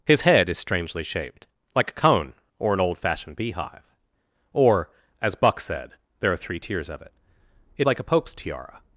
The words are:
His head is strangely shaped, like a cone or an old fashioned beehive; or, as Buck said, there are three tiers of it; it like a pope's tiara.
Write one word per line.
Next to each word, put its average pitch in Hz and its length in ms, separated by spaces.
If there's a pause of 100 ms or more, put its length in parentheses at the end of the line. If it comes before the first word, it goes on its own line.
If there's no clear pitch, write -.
His 151 160
head 104 280
is 87 80
strangely 85 460
shaped, - 440 (280)
like 127 160
a - 20
cone 95 400 (260)
or 107 140
an 95 60
old 90 180
fashioned - 380
beehive; 90 480 (720)
or, 113 360 (320)
as 107 140
Buck - 240
said, 67 320 (280)
there 101 120
are 87 60
three 85 220
tiers 82 300
of 76 120
it; - 100 (640)
it 139 100
like 131 140
a - 40
pope's - 300
tiara. - 480 (140)